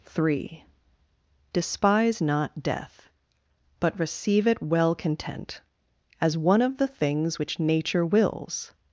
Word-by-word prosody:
Three, 160 -1 -2 0.9
Despise 205 +5 +2
not 150 -1 -1
death; - - -6 0.7
but 170 0 0
receive 205 +6 +1
it 230 - +3
well 165 +1 +2
content, 155 -3 -6 0.6
as 165 0 +2
one 185 +7 +4
of 255 +2 0
the 275 -1 +2
things 155 - -2
which 150 - -4
Nature 160 +2 +1
wills. 210 +6 0
165 Hz, 115 wpm, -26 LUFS, 155-205 Hz, 0.9 s, one